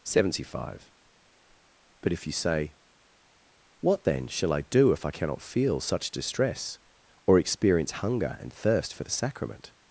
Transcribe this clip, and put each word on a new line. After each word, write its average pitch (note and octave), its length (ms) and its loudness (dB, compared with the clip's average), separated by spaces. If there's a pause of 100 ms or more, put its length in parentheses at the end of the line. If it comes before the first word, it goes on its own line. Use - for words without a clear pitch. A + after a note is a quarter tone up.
Seventy - 560 0
five - 320 -10 (1080)
But - 100 0
if E2+ 140 -6
you D2+ 80 -6
say: D#2 400 -2 (1080)
What, F#3 220 0
then, C2 240 0
shall - 260 -2
I D2 80 0
do B2 300 4
if D2 160 -2
I D2 40 -2
cannot D2 320 -4
feel B2 380 -2
such - 320 -4
distress - 720 -4 (460)
or F#2+ 120 10
experience E2+ 640 2
hunger G2+ 380 -2
and B1 120 -12
thirst G#2+ 400 0
for - 120 -10
the - 80 -8
Sacrament? - 640 -6 (160)